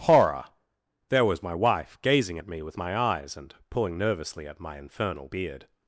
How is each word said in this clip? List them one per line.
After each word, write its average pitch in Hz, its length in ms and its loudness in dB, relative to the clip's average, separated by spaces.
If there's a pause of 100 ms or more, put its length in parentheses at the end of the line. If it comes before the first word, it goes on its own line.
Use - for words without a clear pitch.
Horror! 90 400 6 (640)
There 131 140 4
was 95 200 2
my 101 100 -6
wife 90 480 0
gazing 113 380 2
at 78 100 -12
me 80 160 -8
with 78 160 -10
my 87 180 -4
eyes 95 400 -2
and - 200 -16 (160)
pulling 92 260 -2
nervously 85 500 -4
at 76 140 -14
my 76 160 -12
infernal 71 520 -8
beard. 80 420 -8 (200)